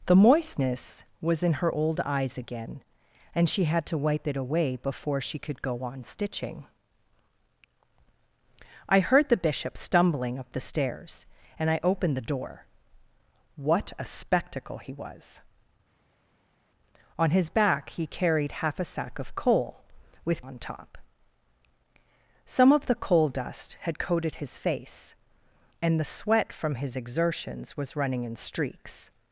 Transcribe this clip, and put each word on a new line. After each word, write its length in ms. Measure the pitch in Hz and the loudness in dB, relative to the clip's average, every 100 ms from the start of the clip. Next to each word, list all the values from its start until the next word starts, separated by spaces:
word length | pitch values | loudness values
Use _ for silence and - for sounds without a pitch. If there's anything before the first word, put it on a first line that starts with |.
| - | 6
The 80 | |
moistness 880 | 185 214 320 - - 131 123 - - - _ | 8 10 8 2 -2 -2 0 -4 -6 -14 _
was 220 | 160 165 | -2 2
in 100 | 175 | 2
her 180 | 151 170 | 2 0
old 300 | 151 156 156 | 0 -2 -2
eyes 340 | - 139 135 - | -2 -2 -2 -6
again, 440 | 117 117 117 123 _ _ _ _ - | -8 -8 -8 -12 _ _ _ _ -6
and 120 | 170 170 | 2 2
she 180 | - | 4
had 200 | 160 170 - | 2 0 0
to 100 | 156 | -2
wipe 300 | 151 151 151 | 0 0 -2
it 80 | |
away 420 | 135 127 160 147 127 | -4 -2 0 0 -2
before 400 | 135 - 147 139 | -6 -4 -4 -2
she 160 | - 147 | -4 -8
could 240 | - 131 | -8 -6
go 220 | 139 123 | -4 -4
on 200 | 123 135 | -6 -8
stitching. 640 | 120 - 202 - 117 - 139 _ _ _ _ _ _ _ _ _ _ _ _ _ _ _ _ _ _ - - - - | -8 -4 -4 -4 -8 -10 -16 _ _ _ _ _ _ _ _ _ _ _ _ _ _ _ _ _ _ -20 -20 -20 2
I 100 | 190 | 2
heard 300 | 170 262 294 | 6 4 6
the 80 | 208 | 2
Bishop 400 | 156 - - - | 2 -2 -6 -4
stumbling 640 | - 175 180 147 123 127 | 2 4 4 2 -2 -4
up 120 | 127 | -6
the 80 | 131 | -2
stairs, 680 | - - 131 - 165 - - - - - | 0 2 -2 -4 -8 -10 -10 -20 -20 -4
and 100 | 160 | 0
I 100 | 160 | 2
opened 340 | 180 196 170 131 | 0 0 0 0
the 40 | |
door. 440 | 113 127 - - - _ _ - _ _ _ _ _ | -2 -6 -6 -12 -20 _ _ -20 _ _ _ _ _
What 380 | - 139 180 - - | -6 2 2 0 -6
a 60 | |
spectacle 720 | - - - 180 - - - 113 | 0 2 4 2 0 -10 -8 -12
he 120 | - | -10
was. 500 | 139 - - - - - _ _ _ _ _ _ _ _ _ _ _ _ _ _ _ _ - | -10 -10 -8 -6 -6 -10 _ _ _ _ _ _ _ _ _ _ _ _ _ _ _ _ 0
On 120 | 160 | 4
his 180 | 185 165 | 4 2
back 400 | 220 208 143 - | 2 4 2 -2
he 180 | - 160 | -6 -6
carried 460 | - 180 156 147 | 0 2 2 0
half 260 | - 156 - | -2 -4 -2
a 60 | |
sack 340 | 175 - 127 - | -4 -2 -6 -6
of 160 | 127 | -6
coal, 480 | - 254 190 120 - _ - - - | -2 2 2 2 -10 _ -20 -20 -8
with 220 | - 165 | -4 -4
on 180 | 131 127 | -4 -12
top. 400 | - - - - - _ _ _ _ _ _ _ _ _ _ _ _ _ - | -10 -10 -12 -18 -20 _ _ _ _ _ _ _ _ _ _ _ _ _ -4
Some 260 | - 262 | 6 6
of 140 | 285 - | 6 2
the 100 | 233 | -2
coal 320 | - 170 156 | 4 4 4
dust 480 | 131 127 - - - | 0 -6 -8 -10 -6
had 160 | - 151 | -8 -6
coated 380 | - 170 160 - | -2 -2 -2 -6
his 200 | 143 - | -8 -4
face, 600 | 180 143 131 - - - _ _ _ _ _ _ | -2 -4 -4 -6 -6 -10 _ _ _ _ _ _
and 180 | 165 160 | 0 0
the 40 | |
sweat 480 | 151 - - 220 - | 0 -2 2 2 2
from 240 | - 151 120 | -4 -4 -2
his 200 | 135 123 | -4 -4
exertions 800 | 120 127 170 - - 127 123 - | -4 0 0 -2 -8 -10 -8 -8
was 200 | 139 147 | -6 -2
running 280 | 139 127 | -2 -2
in 120 | 120 113 | -4 -4
streaks. 760 | - - 139 - - - - _ _ | -4 -2 -4 -6 -8 -6 -8 _ _